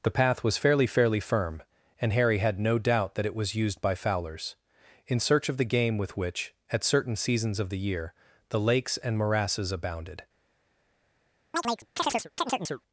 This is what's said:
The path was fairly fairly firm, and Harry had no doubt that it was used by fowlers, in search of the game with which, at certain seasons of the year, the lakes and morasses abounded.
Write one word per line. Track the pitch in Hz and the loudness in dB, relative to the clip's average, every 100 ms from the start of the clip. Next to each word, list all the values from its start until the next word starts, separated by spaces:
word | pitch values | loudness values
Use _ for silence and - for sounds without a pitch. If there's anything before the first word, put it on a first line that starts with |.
The | 110 | 0
path | 135 131 123 | 2 2 2
was | 117 - | 0 2
fairly | 143 143 127 | 4 4 4
fairly | - 117 107 | 4 4 2
firm, | - 110 85 80 - _ _ _ | 0 0 0 -6 -16 _ _ _
and | 117 | 0
Harry | 110 120 107 | 2 4 4
had | 110 98 | 2 2
no | 110 117 | 0 2
doubt | 113 117 98 | 2 2 0
that | - | -2
it | 104 | -4
was | 104 101 | -2 -4
used | 110 110 95 | -2 -2 0
by | 98 | -2
fowlers, | 92 107 92 85 78 - - _ _ - - | 0 -2 -2 -4 -10 -12 -14 _ _ -20 -20
in | - 123 | -2 -2
search | - 147 - | 2 2 2
of | 131 | -4
the | |
game | 113 120 117 107 | 0 2 2 0
with | 98 - | -2 -2
which, | 90 - - _ _ | -4 -4 -10 _ _
at | 113 | -2
certain | - 139 131 | 2 2 2
seasons | 110 - 117 110 101 | -4 0 0 0 -2
of | 95 | -4
the | 95 | -2
year, | 98 87 82 _ _ _ _ | -2 -4 -6 _ _ _ _
the | 110 | 0
lakes | 107 127 - - | 2 2 0 -6
and | 123 110 | -2 0
morasses | 107 107 101 - 95 | 2 0 0 -2 -4
abounded. | 92 90 82 82 82 - _ _ _ _ _ _ _ _ _ _ _ _ 330 285 233 - - 302 330 254 - 294 254 - 135 _ | -4 -6 -8 -10 -14 -18 _ _ _ _ _ _ _ _ _ _ _ _ -4 -2 -4 -6 -2 0 0 -4 -6 -2 0 -2 -6 _